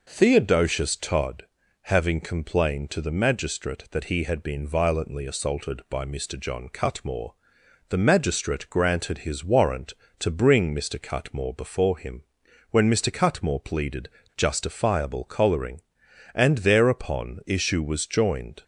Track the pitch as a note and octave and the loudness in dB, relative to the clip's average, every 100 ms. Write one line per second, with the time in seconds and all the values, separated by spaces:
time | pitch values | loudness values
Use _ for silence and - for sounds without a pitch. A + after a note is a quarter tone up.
0 | _ - A3+ B3 G2+ E2+ E2+ - C#2+ - | _ 4 6 6 6 4 4 0 -2 -4
1 | - E2 C2 - _ _ _ _ - F#2+ | -2 -2 -2 -8 _ _ _ _ 0 2
2 | E2+ E2 - F2 D2+ F2 D#2+ C#2+ C#2+ - | 2 -2 -2 -6 0 2 2 0 -6 -6
3 | D#2 E2+ A#2+ A#2+ D2+ - - C2 - D#2 | -4 0 0 0 -4 -6 -8 -10 -8 -8
4 | - F2 D2+ D#2+ D2+ C#2+ C#2+ D#2+ E2+ D#2+ | -2 -2 -2 -4 -4 -6 -2 0 2 0
5 | - C#2+ C2+ - D2 C#2+ - C2 - C2+ | -4 -8 -8 -4 -4 -4 -6 -8 -6 -6
6 | C2+ C#2 - C2+ - B1 B1+ - C3+ - | -6 -8 -8 -8 -8 -8 -10 -4 -4 -4
7 | - B1 A1+ _ _ _ _ _ _ F#2+ | -8 -8 -8 _ _ _ _ _ _ 2
8 | A2 F#3 A2+ - - C#2 - F2+ F2+ F2 | 4 4 2 -4 -4 -6 -2 0 2 0
9 | - D#2 - D2 E2+ B2+ D#2+ C2 C2 - | -4 -6 -6 -8 0 2 2 0 -10 -18
10 | _ _ F2+ E2 B2+ C3 E2+ D2 - D2+ | _ _ -4 2 6 6 4 -2 -6 -10
11 | - C2+ - C#2 C2 C2 - - F#2+ F2+ | -6 -8 -6 -6 -6 -6 -8 0 2 0
12 | D2+ B1+ _ _ _ _ _ A2+ A2 A2+ | -8 -12 _ _ _ _ _ 4 6 4
13 | - - F3+ - E2 C#2 - D#2+ D2 C2 | 0 2 0 2 -2 -2 -2 -4 -2 -6
14 | - _ _ - E2 - - - A#2 F#2 | -12 _ _ -2 0 0 -6 -2 0 0
15 | C#2+ C2 - - G#2+ D#2+ B1 C2 _ _ | -2 -6 -8 2 2 2 -2 -10 _ _
16 | _ - - - C3 C#3 F#2+ G#2+ B2 B2 | _ -20 -10 2 2 4 4 6 4 2
17 | - C2+ A#1+ B1 - F#2+ - F2 D2+ D#2 | -4 -4 -6 -12 -4 -2 0 0 0 -4
18 | - - G#2+ C#2 A#1 C2+ | 0 0 2 0 -8 -14